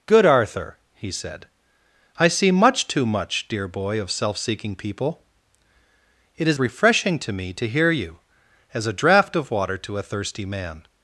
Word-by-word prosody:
"Good 220 -1 +7
Arthur!" 125 -10 +2
he - - -11
said. - - -9 0.7
"I 170 - +6
see 170 +3 +3
much 245 +8 +5
too 140 -4 0
much, 105 -5 -2
dear 105 -4 -5
boy 100 +3 -5
of 95 - -10
self 105 0 -2
seeking 105 -1 -5
people. 100 +1 -6 1.1
It 165 - -3
is 160 -3 +2
refreshing 195 - +3
to 110 - -6
me 95 -1 -8
to 115 +5 -5
hear 160 +7 +3
you, 90 - -5 0.5
as 115 -1 -4
a 115 - -2
draught 195 - +5
of 160 -7 -3
water 95 -3 -2
to 100 +1 -8
a - - -6
thirsty 100 0 -7
man. 90 -5 -9
110 Hz, 175 wpm, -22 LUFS, 100-165 Hz, 1.1 s, Good